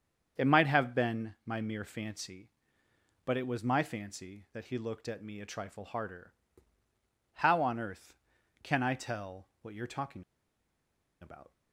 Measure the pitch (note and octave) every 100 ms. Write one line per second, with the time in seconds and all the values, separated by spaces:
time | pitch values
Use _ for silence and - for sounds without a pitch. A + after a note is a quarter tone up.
0 | _ _ _ - C3+ D3+ D3+ D3 B2+ B2
1 | A#2+ A2+ A2 G2+ - A2+ A2 G#2+ G2+ -
2 | G#2+ G2+ - F#2+ G#2 _ _ _ _ _
3 | _ _ - B2+ B2+ A#2+ A#2 C3+ D3+ A2
4 | G2+ - F#2 G2+ G2+ A2+ - B2 A2+ A2
5 | - G#2 G#2+ G#2+ G#2 - G2 - G2 A#2
6 | G#2+ F2+ F2+ _ _ - _ _ _ _
7 | _ _ _ - D#3 F3 C3 A#2 A2 F#2
8 | - _ _ _ _ _ - C#3 B2+ C3
9 | - A2 G2 F#2 - _ A2 G#2 A#2+ -
10 | C#3 - F2 _ _ _ _ _ _ _
11 | _ _ F2 D2+ - _ _